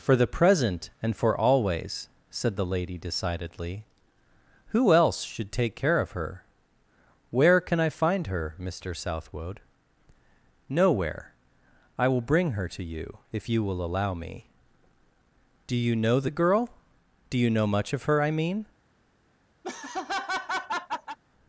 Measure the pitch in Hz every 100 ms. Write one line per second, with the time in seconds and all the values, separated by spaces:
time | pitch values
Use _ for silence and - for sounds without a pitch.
0 | - 127 123 - 175 185 113 87 - _
1 | 113 107 113 - 113 135 101 85 - -
2 | - _ _ - 120 101 90 92 87 90
3 | 87 - 92 85 85 - 85 98 - _
4 | _ _ _ _ _ _ - 220 254 165
5 | 147 - - - 104 - 117 - 139 165
6 | 117 92 82 90 _ _ _ _ _ _
7 | _ _ _ 120 160 180 180 170 160 -
8 | 160 190 151 90 78 78 92 - 92 85
9 | 92 82 - 87 82 - _ _ _ _
10 | _ _ _ _ _ _ - 143 185 113
11 | 80 - - _ _ _ _ _ _ -
12 | 127 127 117 160 180 101 90 - 85 80
13 | - - _ 107 - 113 101 90 87 92
14 | 101 87 82 - - _ _ _ _ _
15 | _ _ _ _ _ _ - 123 120 113
16 | 110 127 151 147 170 208 240 - _ _
17 | _ _ _ 127 117 110 107 101 - 135
18 | - 151 151 156 160 202 214 _ _ _
19 | _ _ _ _ _ _ 359 - 269 370
20 | 311 392 - 381 370 370 - 349 - -
21 | - 294 _ _